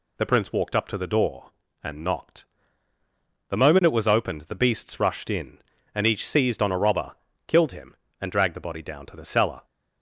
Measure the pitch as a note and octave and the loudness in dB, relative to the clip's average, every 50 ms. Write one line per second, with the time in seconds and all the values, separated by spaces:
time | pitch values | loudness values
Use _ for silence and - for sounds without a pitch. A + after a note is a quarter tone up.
0 | _ _ _ _ A2 - B2+ A#2 G2 - - G2+ F2+ - - A2+ - - - F#2 | _ _ _ _ 0 2 2 0 0 0 -2 -2 -2 0 -2 -4 -2 -2 -6 -6
1 | F#2 E2+ A2 A2 G#2 D#2+ C2 B1 - - _ _ _ _ _ _ - D2+ D2 D2+ | -4 -2 0 0 0 0 -2 -8 -20 -20 _ _ _ _ _ _ -10 -10 -8 -4
2 | D#2+ F2+ F2+ D2 - _ _ - - _ _ _ _ _ _ _ _ _ _ _ | -2 -4 -4 -4 -6 _ _ -20 -20 _ _ _ _ _ _ _ _ _ _ _
3 | _ _ _ _ _ _ _ _ _ _ G2 G#2 B2+ D3 E3+ F#3+ F#3 E3 A#2+ A#2 | _ _ _ _ _ _ _ _ _ _ 0 4 4 6 6 6 4 4 4 4
4 | G2+ A2 G#2 A#2 - - E2 D2+ D2 _ - F#2 - B2+ A2+ - - - - - | 2 4 2 2 2 -2 -8 -8 -8 _ -2 0 2 2 2 -2 -6 -10 -4 0
5 | A2 F#2 - - - - G#2+ F2 D2 B1+ - _ _ _ _ _ _ _ _ G#2 | 0 0 0 -4 -6 -4 -4 -4 -4 -8 -14 _ _ _ _ _ _ _ _ 0
6 | G#2 A2+ A2 - - - - D#3 C3 B2 A2+ - G#2+ G2 F#2 F#2 G2 G#2+ G2+ E2+ | 0 0 0 0 -6 0 0 2 2 2 0 0 0 0 2 2 2 2 2 0
7 | C#2 - - _ _ _ _ _ _ - - E3 E3+ C#3 E2+ D2+ C2 C2 - _ | -4 -6 -12 _ _ _ _ _ _ 2 4 4 4 2 -4 -12 -16 -16 -20 _
8 | _ _ _ _ G2 F#2+ - G#2 F#2+ F#2 D#2+ F2+ - F2 D#2+ D#2+ D2+ - D2 C#2+ | _ _ _ _ -8 -2 0 0 0 0 -2 -6 -8 -8 -8 -8 -10 -10 -10 -12
9 | C#2 - - D#2+ D#2 - - A#2 G#2+ E2 C2+ B1 _ _ _ _ _ _ _ _ | -14 -16 -16 -14 -12 0 2 2 2 2 0 -10 _ _ _ _ _ _ _ _